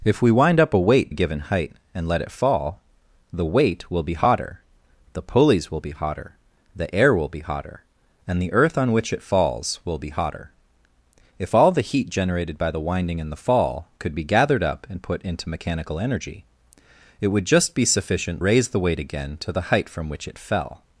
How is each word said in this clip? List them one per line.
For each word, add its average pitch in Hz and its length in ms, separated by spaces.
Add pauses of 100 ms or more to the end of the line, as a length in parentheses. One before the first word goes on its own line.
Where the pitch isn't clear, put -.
If 107 160
we 120 120
wind 156 280
up 156 140
a 101 60
weight 104 340
a - 40
given 78 280
height 85 320 (200)
and 85 140
let 85 140
it - 100
fall, 90 500 (520)
the 85 120
weight 95 460
will 85 140
be 85 80
hotter, 104 500 (500)
the 90 100
pulleys 123 500
will 78 80
be 73 100
hotter, 73 480 (360)
the 85 200
air 120 200
will 76 140
be 78 120
hotter, 73 420 (420)
and 87 160
the 90 120
earth 147 260
on 127 140
which 113 200
it - 100
falls 76 600
will 82 140
be 73 120
hotter. - 420 (840)
If - 160
all 156 200
the 160 80
heat - 280
generated 87 480
by 82 140
the 80 100
winding 85 380
and 78 140
the 78 40
fall 82 640
could 82 160
be 82 80
gathered 110 400
up 71 260
and 90 140
put 85 200
into 85 260
mechanical 80 500
energy 107 460 (760)
it 101 100
would 98 140
just 170 280
be 127 120
sufficient - 580
raise 117 320
the 98 100
weight 85 180
again 73 400
to - 140
the 92 180
height 110 180
from 78 200
which 76 180
it - 100
fell. - 460 (180)